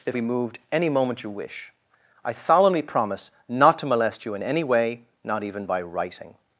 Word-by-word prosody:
The - - -4
be 125 -1 -3
moved 120 0 -3
any 160 +2 +2
moment 130 -5 0
you 110 - -9
wish. 100 -1 -11 0.5
I - - -3
solemnly 185 -3 +5
promise 100 -9 -3 0.2
not 145 +7 +6
to - - -6
molest 115 -5 0
you 110 -3 -6
in 100 - -7
any 165 0 -1
way, 120 -3 +1 0.2
not 105 -1 -4
even 100 0 -8
by 90 -1 -2
writing. 85 -1 -8
120 Hz, 190 wpm, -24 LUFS, 105-140 Hz, 0.5 s, not